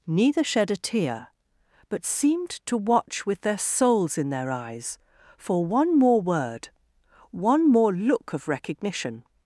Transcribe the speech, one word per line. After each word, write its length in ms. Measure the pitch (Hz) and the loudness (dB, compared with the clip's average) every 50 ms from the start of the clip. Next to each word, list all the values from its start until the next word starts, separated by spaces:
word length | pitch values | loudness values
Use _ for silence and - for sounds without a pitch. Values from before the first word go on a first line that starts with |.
| _ | _
Neither 360 | - 160 175 226 277 294 330 302 | -2 0 2 2 4 2 2 -2
shed 280 | - - 240 208 196 | 0 0 0 0 0
a 40 | 208 | -2
tear, 520 | 196 - - - 226 175 131 117 113 123 - _ _ _ _ _ _ _ _ _ _ _ _ | -6 -6 -4 -2 -2 -2 -2 -4 -6 -10 -18 _ _ _ _ _ _ _ _ _ _ _ _
but 160 | - 269 - | -8 -6 -6
seemed 440 | - - - - 294 320 349 359 339 - - _ | -6 -4 0 2 2 2 0 -4 -8 -10 -14 _
to 120 | - 247 | -4 -4
watch 480 | 226 202 220 233 233 - - - - - | -2 0 2 0 0 0 -2 -12 -6 -4
with 160 | 202 202 - | -4 -6 -2
their 160 | - 214 208 | -2 -4 -4
souls 600 | 190 - - - - 262 247 233 214 180 151 - | -2 -4 -4 0 2 2 4 4 2 0 0 -2
in 120 | 165 143 139 | -2 -2 -2
their 200 | 139 131 127 131 | -2 -4 -4 -4
eyes, 480 | 131 123 120 117 117 117 117 - - _ _ _ _ _ _ - - | -4 -4 -6 -10 -12 -10 -12 -12 -14 _ _ _ _ _ _ -20 -20
for 280 | _ - - 185 175 175 | _ -4 -2 0 0 0
one 320 | 165 208 262 311 349 339 | 0 2 2 2 4 6
more 240 | 285 254 247 240 220 | 6 6 6 4 4
word, 480 | 175 180 175 160 131 117 117 117 - - _ _ _ _ _ _ _ _ _ - - _ | 2 0 0 0 0 -2 -6 -10 -14 -18 _ _ _ _ _ _ _ _ _ -20 -20 _
one 380 | - 175 180 220 269 311 330 302 | -10 -2 2 2 4 4 6 6
more 240 | 240 226 226 214 185 | 6 6 4 2 0
look 400 | 175 208 247 277 - _ - - | 0 0 0 0 0 _ -6 -8
of 140 | 143 - | -6 -4
recognition. 760 | - 143 127 - - 156 _ - 131 - - - 123 113 113 - _ _ _ _ | -4 -4 -4 -4 -10 -8 _ -6 -6 -6 -6 -8 -8 -10 -10 -16 _ _ _ _